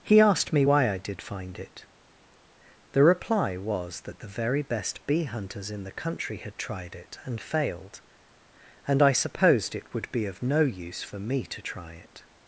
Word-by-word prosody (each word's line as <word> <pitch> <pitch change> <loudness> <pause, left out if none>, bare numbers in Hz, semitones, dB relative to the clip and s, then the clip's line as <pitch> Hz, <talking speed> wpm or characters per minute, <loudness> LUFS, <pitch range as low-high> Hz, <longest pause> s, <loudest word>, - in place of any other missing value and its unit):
He 215 0 +8
asked 210 -4 +6
me 145 -3 +5
why 140 -4 +5
I 95 - -2
did 95 0 -8
find 95 -2 -9
it. - - -13 1.1
The 140 - +6
reply 180 - +4
was 90 -3 -5
that - - -13
the - - -11
very 115 +8 -1
best 120 -8 -4
bee 160 +3 +2
hunters 100 -4 -7
in 105 -2 -7
the 95 - -10
country 165 +9 -5
had 105 - -12
tried 90 -4 -7
it 85 - -14
and 120 -4 -6
failed 100 - -3 0.9
and 140 +1 +5
I 140 -1 +8
supposed 120 - +3
it - - -9
would - - -5
be 115 -3 -1
of 95 -1 -8
no 145 +5 +3
use 90 - -4
for 100 - -9
me 125 +5 -2
to - - -8
try 85 -2 -9
it. 85 - -19
110 Hz, 190 wpm, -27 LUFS, 95-145 Hz, 1.1 s, He